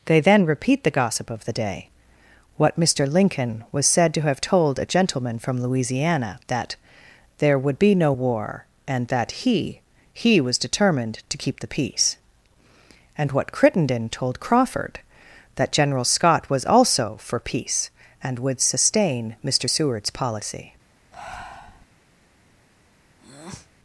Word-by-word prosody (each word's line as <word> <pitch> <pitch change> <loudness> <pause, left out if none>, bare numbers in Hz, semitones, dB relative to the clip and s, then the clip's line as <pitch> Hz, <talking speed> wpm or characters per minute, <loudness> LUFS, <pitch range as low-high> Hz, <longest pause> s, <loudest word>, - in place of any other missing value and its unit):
They 160 -1 +5
then 195 +4 +6
repeat 195 - 0
the 160 - +2
gossip 125 -4 -2
of 115 -4 -11
the - - -6
day, - - -6 0.7
what 150 +1 +2
Mister 160 -4 +3
Lincoln 135 - 0
was 140 -1 -1
said 165 0 +5
to 165 - -1
have 140 -3 -1
told 155 -8 +1
a - - -3
gentleman 135 -11 -1
from 125 +2 -5
Louisiana, 130 +2 -2
that" - - -5 0.6
there 145 -2 +3
would 140 0 -3
be 205 0 +5
no 155 -5 +3
war 125 -5 -4 0.2
and 125 -3 -4
that 120 -4 -2
he 255 - -2 0.3
he 225 -8 +3
was 125 -2 +1
determined 125 - 0
to - - -4
keep - - -6
the - - -10
peace"; - - 0 1.0
and 145 -2 -2
what 135 - -2
Crittenden 140 - +2
told 125 0 -6
Crawford," 250 +1 0 0.6
that - - -1
General 140 -5 +1
Scott 165 +5 +3
was 135 -2 -1
also 205 - +4
for - - -6
peace - - -3 0.3
and 125 -1 -6
would 130 0 -4
sustain 130 - +2
Mister 130 -1 +1
Seward's 120 -6 0
policy." 110 -2 -7
135 Hz, 135 wpm, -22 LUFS, 125-165 Hz, 1.0 s, then